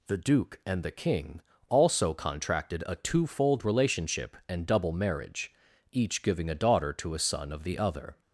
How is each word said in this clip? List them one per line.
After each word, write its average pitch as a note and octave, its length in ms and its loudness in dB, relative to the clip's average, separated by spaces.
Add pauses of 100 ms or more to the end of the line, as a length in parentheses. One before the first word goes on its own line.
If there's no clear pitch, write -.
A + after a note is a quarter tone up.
The G2+ 100 0
duke B2+ 480 2
and F#2 180 -2
the E2 80 -4
king E2+ 500 -2 (280)
also B2+ 440 4
contracted D#2 760 -4
a F2+ 80 -4
twofold C#3+ 680 0
relationship G#2+ 720 0 (120)
and E2+ 180 -4
double F2 260 2
marriage, E2+ 640 -4 (380)
each A#2 300 0
giving E2+ 280 0
a D#2 60 -4
daughter E2+ 380 2
to E2 200 -6
a D#2 60 -4
son C#2+ 320 -4
of D2+ 120 -10
the F2+ 140 -4
other. F#2 380 -4 (180)